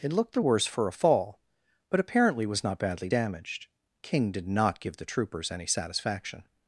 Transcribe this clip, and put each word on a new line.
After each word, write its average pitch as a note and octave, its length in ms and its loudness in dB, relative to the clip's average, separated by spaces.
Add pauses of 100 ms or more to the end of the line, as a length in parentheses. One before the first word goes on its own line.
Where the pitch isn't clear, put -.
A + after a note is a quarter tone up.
It C#3+ 100 -2
looked G#3+ 240 0
the B3+ 80 2
worse B2+ 280 4
for - 220 -2
a - 40 -4
fall, G#2+ 480 2 (500)
but F#3 100 2
apparently F#3+ 440 2
was G#2 180 -2
not F#2+ 160 -2
badly F#2 300 -2
damaged. G2+ 640 -2 (340)
King A#2 300 0
did F#2 160 -6
not G2+ 320 2
give - 160 -8
the - 100 -12
troopers F#2 460 -4
any F2 140 -8
satisfaction. - 760 -4 (240)